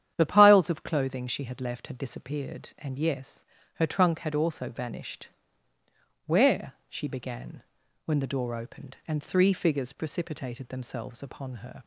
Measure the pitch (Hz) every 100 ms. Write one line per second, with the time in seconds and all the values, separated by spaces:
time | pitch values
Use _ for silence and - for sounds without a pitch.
0 | _ - 156 202 208 202 170 151 - 156
1 | 135 127 123 - 117 127 127 120 - 123
2 | 127 - - 147 135 131 - - 143 131
3 | 160 135 131 - _ _ _ _ 160 -
4 | 180 160 156 151 160 - 120 117 123 120
5 | - - - _ _ _ _ _ _ _
6 | _ _ - 170 269 175 135 _ _ -
7 | 135 127 127 120 123 117 _ _ _ _
8 | - 147 135 135 123 117 117 - 131 -
9 | - 151 - 185 196 185 170 143 123 -
10 | 151 - - 151 131 120 131 127 120 123
11 | 117 117 135 - 131 120 - -